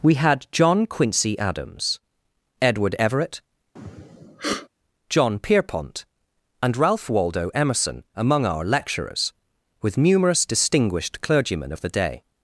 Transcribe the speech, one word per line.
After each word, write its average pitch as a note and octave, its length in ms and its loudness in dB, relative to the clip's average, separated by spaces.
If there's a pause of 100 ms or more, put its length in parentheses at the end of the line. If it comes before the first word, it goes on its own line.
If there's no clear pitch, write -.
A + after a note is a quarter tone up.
We D#3 120 8
had C#3+ 360 2
John F3+ 360 4
Quincy A2 500 0
Adams, - 600 -4 (600)
Edward G#2 380 2
Everett, B2+ 440 -2 (1700)
John A2+ 300 2
Pierpont, E2 680 -2 (580)
and B2 140 0
Ralph F#3 320 0
Waldo F2+ 440 0
Emerson A#2 520 -2 (100)
among C3+ 300 0
our D#2+ 180 -2
lecturers, - 680 -4 (480)
with G#2+ 160 0
numerous F3+ 480 4
distinguished - 760 0
clergymen F2 540 -2
of D#2 100 -8
the F2 80 -6
day. E2+ 320 -2 (220)